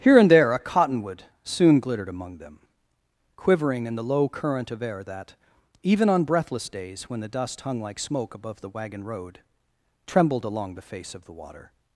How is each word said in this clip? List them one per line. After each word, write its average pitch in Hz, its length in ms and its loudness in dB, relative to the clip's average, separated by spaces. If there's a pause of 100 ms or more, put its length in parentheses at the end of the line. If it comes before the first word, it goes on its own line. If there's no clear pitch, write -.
Here 269 160 8
and 202 140 10
there 151 200 8
a 123 60 0
cottonwood 127 680 -2 (180)
soon 160 360 4
glittered 110 300 -6
among 90 300 -12
them, 73 220 -20 (760)
quivering 147 500 0
in 117 80 -8
the 113 100 -8
low 139 240 0
current 131 440 -6
of 113 100 -10
air 107 220 -8
that, 95 320 -14 (480)
even 208 260 2
on 180 140 2
breathless 151 460 -2
days 95 340 -14
when 120 160 -10
the 107 80 -10
dust 127 340 -8
hung 127 180 -8
like 104 200 -10
smoke 131 340 -8
above 107 280 -14
the 98 80 -14
wagon 104 340 -12
road, 95 380 -12 (680)
trembled 147 360 2
along 104 300 -8
the 92 80 -16
face - 320 -14
of 92 120 -20
the 87 60 -20
water. 76 400 -20 (240)